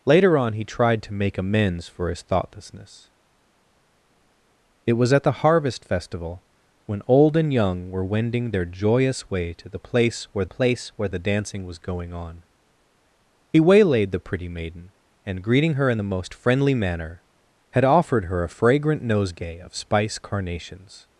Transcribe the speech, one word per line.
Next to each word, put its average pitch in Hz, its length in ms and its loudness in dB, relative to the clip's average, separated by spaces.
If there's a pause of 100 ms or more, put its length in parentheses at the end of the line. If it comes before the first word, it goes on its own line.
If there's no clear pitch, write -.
Later 175 320 6
on 120 180 0
he 110 120 -6
tried 117 380 0
to - 100 -12
make 101 240 -2
amends 95 500 0
for 87 220 -6
his 80 140 -8
thoughtlessness. - 880 -6 (1800)
It 120 60 2
was 120 200 2
at 143 100 4
the - 200 0
Harvest 156 420 0
Festival, 87 560 -6 (460)
when 101 200 -6
old 147 300 6
and 156 160 0
young 92 380 0
were 95 140 -4
wending 117 440 -2
their 95 160 -2
joyous 107 640 0
way 87 240 -4
to - 160 -18
the 90 100 -12
place 120 440 0 (100)
where 98 120 0
place 123 520 -2
where 101 120 -4
the 92 100 -6
dancing 101 480 -4
was 90 120 -12
going 87 360 -8
on. 85 320 -12 (1040)
He 160 80 6
waylaid 160 520 6
the 92 80 -4
pretty 90 280 -8
maiden, 85 460 -10 (320)
and 92 180 -8
greeting 143 300 2
her 135 160 0
in 110 100 0
the 104 60 -2
most 95 320 -6
friendly 135 400 0
manner, 87 480 -4 (480)
had 127 140 4
offered 135 400 4
her 87 180 -2
a 82 60 -4
fragrant 147 540 2
nosegay 92 560 -2
of - 160 -20
spice 107 440 -2
carnations. 92 880 -10 (120)